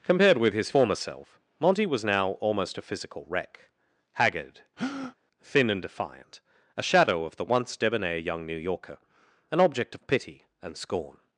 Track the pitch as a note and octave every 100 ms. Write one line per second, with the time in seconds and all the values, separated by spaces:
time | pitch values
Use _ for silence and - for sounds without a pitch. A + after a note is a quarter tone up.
0 | - F3+ G3 E3 A2+ G#2 G2 C#3+ A#2 F2
1 | - C2+ C#2+ _ _ _ E3 G3 G#3 B2+
2 | G#2+ G2+ F#2+ - G#2+ G#2 F2+ - - G2
3 | - - D2 F2 - - _ _ _ _
4 | _ - A#2 E2 C2+ - _ - C4 C#4
5 | C4 _ _ _ - C#3+ A#2+ G2 E2+ -
6 | E2 C2 - - _ _ _ - - F3+
7 | D#3+ F2 D#2+ - F2+ B2 A#2+ - A2+ A2
8 | F2+ E2+ E2 E2 D#2+ D#2+ E2+ F2 - D2
9 | _ _ _ _ _ D#3 F#3 B2 A2 -
10 | - C3 - C#2+ _ _ F2+ D#2+ - F#2
11 | D2 C2 _